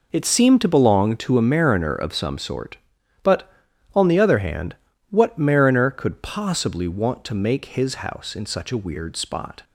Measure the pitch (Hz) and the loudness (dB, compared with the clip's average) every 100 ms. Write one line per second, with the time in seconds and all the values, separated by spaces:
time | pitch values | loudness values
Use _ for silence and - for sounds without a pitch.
0 | _ 165 - - 247 254 190 151 123 101 | _ -6 -2 2 6 6 4 4 6 4
1 | 104 113 - 127 113 156 160 98 78 - | 2 -2 0 2 2 2 2 2 0 -4
2 | 87 - 78 69 - 64 - - _ _ | -6 -6 -6 -8 -8 -10 -10 -18 _ _
3 | _ _ 190 185 - _ _ _ _ 202 | _ _ 0 0 -2 _ _ _ _ 2
4 | 185 170 196 117 87 78 82 - _ _ | 4 4 4 2 0 -6 -8 -12 _ _
5 | _ 202 226 - 147 143 135 127 131 135 | _ 2 2 2 2 4 4 4 0 -2
6 | - - - 208 208 170 110 85 87 95 | -6 -6 -10 -6 -4 -4 -4 -4 -6 -2
7 | 117 - - 101 104 139 - - 131 - | -4 -4 -8 -4 -2 -2 -4 -4 -4 -4
8 | - - - - 107 - - 120 95 76 | -10 -10 -12 -10 -8 -8 -6 -6 -6 -8
9 | 82 - - 80 - - _ | -8 -8 -8 -8 -10 -18 _